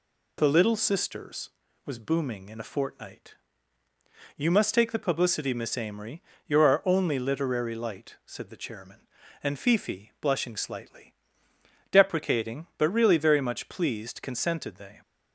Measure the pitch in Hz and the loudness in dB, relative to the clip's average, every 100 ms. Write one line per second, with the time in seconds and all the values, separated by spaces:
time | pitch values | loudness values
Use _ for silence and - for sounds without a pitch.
0 | _ _ _ - 147 151 202 220 - 196 | _ _ _ 0 4 6 4 2 0 -2
1 | - - 95 - - _ _ _ - 117 | -2 -8 -12 -14 -14 _ _ _ -10 -10
2 | 107 165 143 101 95 110 - 147 135 _ | -2 0 0 -6 -10 -12 -6 -4 -4 _
3 | 101 104 - - _ _ _ _ _ _ | -14 -14 -20 -20 _ _ _ _ _ _
4 | _ _ - - 151 185 214 - 226 220 | _ _ -20 -4 2 2 4 2 2 0
5 | - 160 175 - 139 120 117 - 110 104 | -2 0 0 0 -2 -2 -4 -4 -6 -8
6 | 107 151 _ _ _ 147 147 143 185 190 | -10 -12 _ _ _ 4 6 4 2 2
7 | 180 139 127 135 135 123 120 113 117 101 | 2 0 -2 -2 -2 -2 -2 -4 -6 -8
8 | - - - - 104 110 - 104 95 98 | -14 -20 -18 -14 -14 -12 -14 -14 -16 -20
9 | _ _ - - 143 143 247 233 - 95 | _ _ -20 -8 -6 0 2 2 0 -8
10 | 104 _ 147 135 - 107 - 104 92 - | -10 _ 0 0 -2 -8 -8 -10 -12 -20
11 | - _ _ _ _ _ _ _ _ 190 | -20 _ _ _ _ _ _ _ _ 6
12 | 190 156 - 120 110 131 165 _ 156 220 | 6 0 0 0 0 -8 -14 _ 2 4
13 | 226 165 156 147 127 120 - - 165 107 | 4 4 4 2 2 -4 -10 -2 -2 -2
14 | 113 - - 123 175 165 113 87 98 107 | -8 -10 -8 -4 -4 -4 -6 -12 -18 -18
15 | _ _ _ | _ _ _